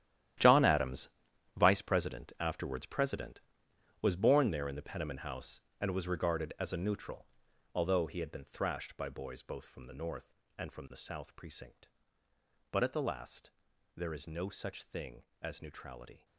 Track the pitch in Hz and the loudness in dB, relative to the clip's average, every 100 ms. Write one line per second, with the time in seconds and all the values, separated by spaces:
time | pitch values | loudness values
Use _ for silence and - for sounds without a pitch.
0 | _ _ _ - 127 139 117 73 65 65 | _ _ _ 6 8 10 8 6 2 -2
1 | - _ _ _ _ - 90 98 - 92 | -8 _ _ _ _ 6 6 6 2 2
2 | 85 62 - - 82 - 76 64 - - | 2 -6 -12 -2 -2 -2 -4 -4 -4 -2
3 | 139 - 55 - _ _ _ _ _ _ | 0 -2 -8 -12 _ _ _ _ _ _
4 | 107 90 113 147 127 78 71 69 - 92 | 2 4 6 6 4 2 -2 -4 -6 -6
5 | 78 67 71 65 - - _ _ 104 92 | -4 -4 -6 -6 -8 -10 _ _ -2 0
6 | 87 87 87 82 80 - 90 85 98 101 | 0 0 2 2 -2 -4 -4 0 -2 -2
7 | - 60 - _ _ _ _ 92 85 92 | -6 -12 -14 _ _ _ _ 0 4 4
8 | 80 87 78 71 67 - 95 69 - - | 2 -2 -4 -6 -12 -4 -2 -2 -8 -8
9 | 71 69 67 65 - 69 - - 64 67 | -8 -6 -10 -10 -8 -10 -10 -16 -14 -6
10 | 82 69 - _ _ - 87 - 69 - | -6 -6 -12 _ _ -10 -8 -8 -10 -8
11 | - 80 73 - 82 - 60 _ - _ | -6 -8 -8 -14 -10 -10 -10 _ -20 _
12 | _ _ _ _ _ _ _ 98 - 156 | _ _ _ _ _ _ _ 0 2 0
13 | 127 64 62 - - _ _ _ _ - | -2 -4 -8 -12 -16 _ _ _ _ -6
14 | 85 78 82 80 95 - 101 - - 90 | -6 -4 -6 -4 -4 -4 -8 -8 -10 -8
15 | 69 57 _ _ 82 76 78 - 69 62 | -8 -12 _ _ -8 -8 -10 -12 -12 -12
16 | 60 - _ | -14 -18 _